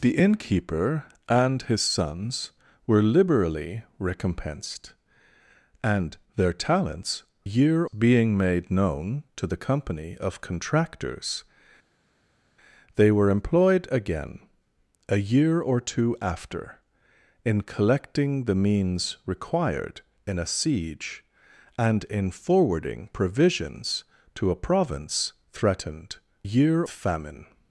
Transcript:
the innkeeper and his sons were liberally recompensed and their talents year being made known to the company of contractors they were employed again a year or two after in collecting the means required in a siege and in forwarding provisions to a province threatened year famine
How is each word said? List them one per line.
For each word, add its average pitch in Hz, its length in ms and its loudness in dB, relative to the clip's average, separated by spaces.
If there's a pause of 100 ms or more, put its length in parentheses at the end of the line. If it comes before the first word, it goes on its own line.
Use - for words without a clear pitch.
the 123 160 2
innkeeper 143 880 0 (240)
and 127 320 2
his 110 220 0
sons 92 680 -4 (340)
were 107 160 6
liberally 107 800 2 (160)
recompensed - 960 -6 (880)
and 101 340 0 (200)
their 90 160 2
talents 151 680 -4 (220)
year 147 420 2
being 113 520 4
made 90 320 2
known 95 540 0 (140)
to - 100 -4
the 87 80 -2
company 87 600 -4
of - 240 -6
contractors - 1040 -4 (1500)
they 104 160 6
were 101 180 6
employed 180 600 2
again 90 580 -6 (640)
a 101 80 4
year 147 420 2
or 127 180 0
two 120 440 -2
after - 580 -8 (640)
in 104 160 2
collecting 139 840 0
the 104 100 0
means 95 720 0
required 95 720 -4 (260)
in 92 120 -4
a 82 80 -4
siege 85 760 -4 (540)
and 113 280 0
in 98 260 -2
forwarding 90 800 0
provisions 98 960 -2 (300)
to 95 160 0
a 87 60 0
province 123 760 -2 (200)
threatened 90 640 -4 (240)
year 147 460 2
famine 76 560 -6 (260)